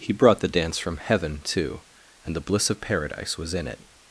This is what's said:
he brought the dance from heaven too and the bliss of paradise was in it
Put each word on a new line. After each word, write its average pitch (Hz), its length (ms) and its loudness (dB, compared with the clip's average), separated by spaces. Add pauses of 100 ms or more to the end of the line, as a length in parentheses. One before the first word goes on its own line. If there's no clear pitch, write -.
he - 120 -2
brought 107 260 8
the 95 80 0
dance 82 320 0
from 82 180 -4
heaven 78 460 0
too 80 380 -2 (440)
and 82 100 -4
the - 60 -2
bliss 101 300 0
of 107 100 -2
paradise - 560 -4
was 82 160 -6
in 87 140 -4
it - 140 -10 (280)